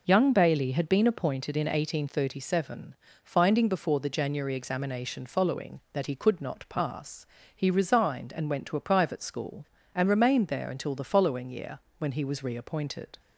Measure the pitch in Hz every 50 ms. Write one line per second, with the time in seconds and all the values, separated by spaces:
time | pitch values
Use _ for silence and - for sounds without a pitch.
0 | _ - 185 214 262 277 247 202 175 165 160 143 135 127 127 160 170 156 190 196
1 | 214 240 233 - - 156 135 131 - - 139 151 151 151 165 151 151 - - 151
2 | 147 139 - 156 139 131 - 139 - - 185 170 147 - 120 - 110 110 - _
3 | _ - - _ _ - - 175 175 190 220 240 233 214 185 - - 165 151 135
4 | 135 143 - - 143 143 143 147 139 139 131 131 131 - 135 131 139 135 127 123
5 | 127 - - 139 131 - - 185 190 175 139 - - - - - _ _ - 147
6 | 135 - 143 - - 214 190 165 147 131 - - - _ - - 165 - - -
7 | - - - - - _ _ - - - _ _ 196 185 180 190 190 - 247 233
8 | 208 156 131 127 127 123 - - 156 147 147 139 - - - 143 _ - 190 190
9 | 175 - - - - - - 120 113 - - - 147 _ _ _ _ _ _ 180
10 | 180 196 208 214 233 254 277 254 202 - 139 131 127 120 127 135 - 151 139 135
11 | 135 - - 196 190 160 127 123 123 127 127 117 - - 135 - _ _ _ _
12 | 156 143 123 151 143 135 143 - 135 127 117 120 - - - 156 147 139 - -
13 | - _ - _ _ _ _